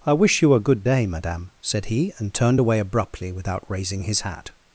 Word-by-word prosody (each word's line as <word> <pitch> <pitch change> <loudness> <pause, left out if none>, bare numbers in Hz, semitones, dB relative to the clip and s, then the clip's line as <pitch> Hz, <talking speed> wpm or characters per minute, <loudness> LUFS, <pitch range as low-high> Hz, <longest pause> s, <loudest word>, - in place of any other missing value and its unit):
"I 145 - +3
wish 190 +5 +5
you 150 -4 +7
a - - +4
good 110 -1 +1
day, 125 0 +2
madame," 85 +1 -7
said 105 -1 -3
he, 150 - -1
and 105 -2 -6
turned 125 +3 +3
away 115 -3 +3
abruptly 95 -2 -4
without 95 0 -7
raising 95 -1 -5
his 105 -1 0
hat. 95 -6 -9
105 Hz, 215 wpm, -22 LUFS, 95-130 Hz, -, you